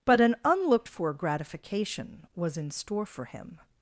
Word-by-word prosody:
But 250 -2 +7
an 235 0 +7
unlooked 315 - +4
for 165 -5 -3
gratification 165 +9 -5
was 170 -3 -3
in 150 -3 -6
store 210 +7 -4
for 130 -10 -11
him. 115 - -15
200 Hz, 155 wpm, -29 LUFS, 155-235 Hz, -, But